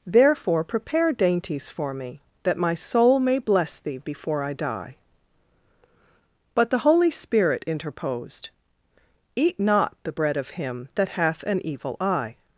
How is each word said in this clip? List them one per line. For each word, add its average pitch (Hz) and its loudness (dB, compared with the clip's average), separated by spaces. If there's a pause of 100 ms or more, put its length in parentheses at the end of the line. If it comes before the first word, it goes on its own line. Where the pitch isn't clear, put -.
Therefore 214 4
prepare 320 -2
dainties 180 0
for 139 -4
me, 131 -10 (220)
that 180 0
my 175 0
soul 240 2
may 254 0
bless 190 0
thee 135 -8
before 147 -4
I 143 -4
die." 131 -6 (1600)
But 233 2
the 247 0
holy 330 6
spirit 180 0
interposed, 143 -6 (840)
"Eat 294 0
not 208 2
the 165 -4
bread 151 -2
of 135 -6
him 127 -8
that 196 0
hath 160 -2
an 202 -2
evil 139 -6
eye." 151 -4 (220)